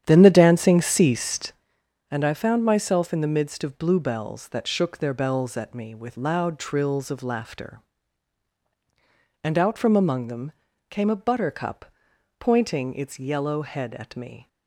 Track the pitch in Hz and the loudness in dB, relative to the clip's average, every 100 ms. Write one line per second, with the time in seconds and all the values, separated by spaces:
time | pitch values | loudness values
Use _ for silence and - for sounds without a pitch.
0 | - 160 196 180 170 170 - 175 - - | 8 10 10 10 6 6 4 2 2 2
1 | 160 113 - - - _ _ _ _ _ | 2 2 -6 -8 -10 _ _ _ _ _
2 | _ 143 147 156 226 233 226 214 - 180 | _ -4 -2 -2 -2 0 0 0 0 -2
3 | 170 165 151 151 147 - 147 - 165 185 | 0 -4 -2 -2 -2 -6 -10 -4 0 0
4 | 135 113 107 117 - 123 - - 170 - | 0 -6 -8 -12 -10 -8 -6 -4 -4 -4
5 | 147 131 131 131 127 120 113 123 110 110 | -6 -4 -2 -2 -4 -8 -10 -12 -14 -14
6 | 117 120 143 175 175 156 - 143 143 139 | -14 -8 -4 -2 -4 -6 -6 -2 -2 -4
7 | 131 135 123 117 113 - - - _ _ | -6 -8 -6 -8 -10 -14 -16 -16 _ _
8 | _ _ _ _ _ _ _ _ _ _ | _ _ _ _ _ _ _ _ _ _
9 | _ _ _ _ 156 160 190 220 233 208 | _ _ _ _ -2 0 0 2 2 4
10 | 180 127 117 120 139 _ _ _ _ - | 2 0 -6 -10 -12 _ _ _ _ -4
11 | 208 214 240 247 170 - - - - _ | -2 -2 -2 -2 -4 -4 -10 -10 -20 _
12 | _ _ _ _ - 233 226 151 127 131 | _ _ _ _ 2 2 2 -4 -6 -8
13 | 139 - 135 147 143 151 147 143 123 - | -10 -10 -6 -4 -4 -6 -6 -8 -10 -10
14 | 110 - 120 120 _ _ | -14 -14 -14 -16 _ _